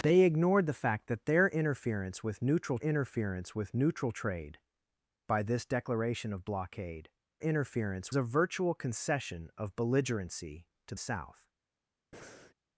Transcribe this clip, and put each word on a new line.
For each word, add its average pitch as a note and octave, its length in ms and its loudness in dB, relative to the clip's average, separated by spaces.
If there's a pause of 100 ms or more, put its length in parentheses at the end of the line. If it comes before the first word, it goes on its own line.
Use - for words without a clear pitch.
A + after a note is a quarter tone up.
They E3+ 180 8
ignored F3+ 440 6
the D3+ 160 -4
fact G#2+ 260 0
that A#2 200 -2
their E3+ 200 6
interference A#2+ 760 -2
with G#2+ 180 -2
neutral C3+ 380 2
interference A2+ 800 -2
with G#2+ 180 -4
neutral C#3 400 0
trade, E2 480 -6 (680)
by G#2+ 160 2
this A2+ 240 0
declaration A#2 680 -2
of F#2 140 -8
blockade, F2+ 640 -8 (280)
interference A#2+ 760 -2
a C#3 80 2
virtual E3 520 0
concession A#2+ 840 -4
of G2+ 160 -6
belligerency A2+ 920 -2 (180)
to - 120 -10
South. - 520 -8 (1300)